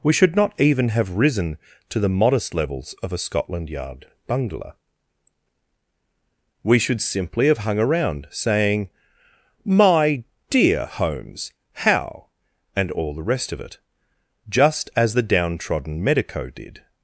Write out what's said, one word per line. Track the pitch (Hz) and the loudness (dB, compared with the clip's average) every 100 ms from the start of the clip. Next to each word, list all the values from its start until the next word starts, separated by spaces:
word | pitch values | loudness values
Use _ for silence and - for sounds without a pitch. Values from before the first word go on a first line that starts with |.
We | 147 | 2
should | 160 180 | 4 4
not | 185 208 - | 4 0 2
even | 147 127 123 | 2 4 2
have | 110 95 | 2 0
risen | 90 147 110 85 76 _ - _ | 2 2 2 -4 -6 _ -20 _
to | 113 | -2
the | 101 | 0
modest | 95 113 131 - | 2 2 2 -2
levels | 85 73 67 67 - | -4 -4 -6 -10 -10
of | 92 | -8
a | 90 | -6
Scotland | - 82 - 87 80 | -4 -4 -4 -8 -6
Yard | 71 65 67 - _ - | -8 -10 -12 -20 _ -6
Bungler. | 127 120 69 - - _ _ _ _ _ _ _ _ _ _ _ _ _ _ _ _ _ _ | -4 -4 -8 -12 -18 _ _ _ _ _ _ _ _ _ _ _ _ _ _ _ _ _ _
We | 101 120 | 2 2
should | - 120 | 4 -2
simply | - 98 90 - 143 | -2 -4 -4 0 2
have | 139 | 2
hung | 107 104 | 0 0
around, | 117 170 127 73 71 | 0 0 -2 -4 -10
saying: | - 117 107 104 104 98 _ _ _ _ _ _ _ | -6 0 2 2 0 -4 _ _ _ _ _ _ _
"My | - 190 202 165 151 139 - _ _ | 0 4 6 6 2 0 -8 _ _
dear | 262 165 78 | 4 4 2
Holmes, | 58 - 85 69 50 50 - _ _ | -2 -2 -2 -2 -10 -14 -16 _ _
how?" | - 220 160 - - _ _ _ _ _ | -2 0 0 -2 -14 _ _ _ _ _
and | - 90 | -4 -4
all | 78 78 | -4 -4
the | 76 | -4
rest | 85 131 - | -2 -2 -4
of | 71 | -8
it, | - - _ _ _ _ _ _ 107 | -10 -18 _ _ _ _ _ _ -4
just | 107 147 - - | 4 4 4 -4
as | - 117 | 0 2
the | 117 | 0
downtrodden | 107 95 87 85 - 80 73 78 | 2 2 2 -4 -4 -4 -4 -4
medico | 98 151 - - 64 | 0 0 -2 -8 -8
did. | - - - _ _ | -12 -16 -18 _ _